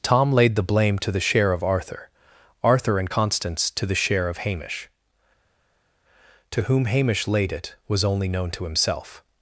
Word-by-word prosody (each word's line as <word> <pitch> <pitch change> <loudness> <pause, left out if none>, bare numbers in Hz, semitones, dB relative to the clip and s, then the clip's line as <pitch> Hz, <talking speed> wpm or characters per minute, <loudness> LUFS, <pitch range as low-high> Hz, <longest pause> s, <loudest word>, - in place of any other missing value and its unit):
Tom 135 +3 +4
laid 120 -4 +5
the 105 - +1
blame 105 +1 +2
to 110 - -3
the 95 - -2
share 100 +1 +3
of 90 - -3
Arthur; 95 -1 -3 0.5
Arthur 115 -3 +3
and 95 -1 -3
Constance 95 -6 0
to - - -3
the 95 -1 -2
share 95 -3 +1
of 85 - -7
Hamish. 95 -7 -6 1.6
To - - -1
whom 130 -1 +2
Hamish 115 -3 +1
laid 100 -2 0
it, - - -9
was 105 -1 +1
only 100 -1 0
known 90 -1 -4
to 90 -1 -7
himself. 80 -1 -1
100 Hz, 170 wpm, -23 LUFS, 95-110 Hz, 1.6 s, laid